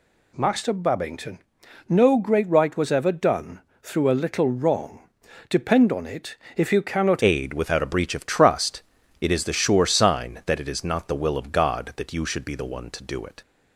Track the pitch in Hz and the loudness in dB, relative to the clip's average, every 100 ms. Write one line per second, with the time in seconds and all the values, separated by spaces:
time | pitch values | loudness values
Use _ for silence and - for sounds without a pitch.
0 | _ _ _ - 151 208 - 196 170 113 | _ _ _ -4 -2 -2 -4 -2 -2 -2
1 | 82 85 - 95 _ _ - - - 175 | -4 -8 -14 -16 _ _ -20 -20 0 4
2 | 254 269 202 214 196 156 156 160 151 143 | 6 4 2 0 4 2 2 -2 0 2
3 | 165 170 175 95 71 - _ _ - 165 | 0 0 0 0 -4 -16 _ _ -6 0
4 | 139 131 160 - 139 123 156 110 78 92 | 2 2 0 0 0 2 0 0 -4 -16
5 | _ _ _ - - 175 - 247 233 - | _ _ _ -20 -2 -2 4 6 6 2
6 | 165 160 - - - - 165 202 190 190 | -6 -12 -12 -18 -8 -4 2 2 0 0
7 | 196 185 101 76 67 71 80 82 71 90 | 2 4 4 2 -2 -6 0 0 0 -2
8 | 87 90 - - 143 - - - _ _ | -2 -6 -6 4 4 4 -6 -8 _ _
9 | _ _ 85 85 - 80 - 98 87 - | _ _ -2 -2 -2 -2 2 4 4 4
10 | 104 71 62 60 - 76 69 67 87 82 | 2 2 -6 -10 -4 -4 -4 -6 -4 -4
11 | - 73 76 69 69 85 78 60 - - | -4 -2 -2 -2 -2 0 0 -2 -8 -12
12 | 73 82 78 - 67 69 64 64 60 - | -8 -6 -6 -6 -8 -10 -8 -10 -12 -16
13 | - 65 53 - _ _ _ | -10 -10 -10 -18 _ _ _